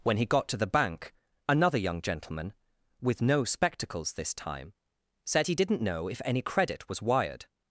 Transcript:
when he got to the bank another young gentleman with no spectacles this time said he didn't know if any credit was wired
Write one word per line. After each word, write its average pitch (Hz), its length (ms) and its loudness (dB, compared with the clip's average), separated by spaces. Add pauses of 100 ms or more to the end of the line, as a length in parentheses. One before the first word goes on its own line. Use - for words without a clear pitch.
when 110 140 4
he 117 80 2
got 139 240 2
to 120 80 -6
the 104 100 0
bank 98 460 -2 (340)
another 147 300 4
young 87 240 0
gentleman 82 520 -4 (480)
with 127 200 2
no 139 220 4
spectacles - 680 -4
this - 200 -6
time 73 400 -10 (520)
said 156 220 2
he 175 80 0
didn't 185 300 2
know 87 260 -2
if 110 160 -8
any 127 180 0
credit - 480 -2
was - 120 -6
wired 104 460 0 (240)